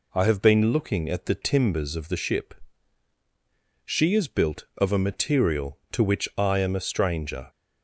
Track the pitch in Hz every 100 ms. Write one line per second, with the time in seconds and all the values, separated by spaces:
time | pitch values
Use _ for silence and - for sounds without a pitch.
0 | _ 92 101 101 110 107 110 147 - 92
1 | 78 87 - 98 - 139 120 80 73 80
2 | 76 87 - 110 - - - _ _ _
3 | _ _ _ _ _ _ _ _ - -
4 | 165 214 160 - 80 76 - - 98 98
5 | 98 - - 147 95 73 69 - _ -
6 | 101 101 - - 101 98 95 95 - -
7 | 95 82 76 65 64 _ _ _